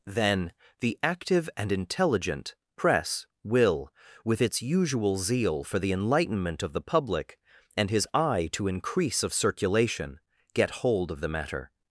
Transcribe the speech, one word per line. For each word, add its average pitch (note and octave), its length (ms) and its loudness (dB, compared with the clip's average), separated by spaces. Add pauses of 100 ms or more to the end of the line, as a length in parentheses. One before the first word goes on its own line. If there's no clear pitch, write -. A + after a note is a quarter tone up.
Then G2 480 2 (260)
the A#2+ 240 -2
active F3 520 0
and G2+ 160 -4
intelligent G#2 840 0 (200)
Press - 520 0 (160)
will, G#2 480 4 (340)
with A2+ 160 2
its A#2 200 0
usual B2+ 560 0
zeal F#2 460 0
for G2+ 160 -2
the F#2+ 120 0
enlightenment G2 720 0
of D#2 100 -6
the D#2+ 80 -2
public G#2+ 560 -2 (400)
and G#2 120 0
his G#2 240 2
eye B2+ 400 2
to G2+ 140 -2
increase F#2+ 560 -2
of F#2+ 100 -4
circulation, G2 840 0 (340)
get - 280 0
hold F#2+ 300 0
of D2 100 -8
the D#2+ 60 -4
matter. D2 440 -6 (180)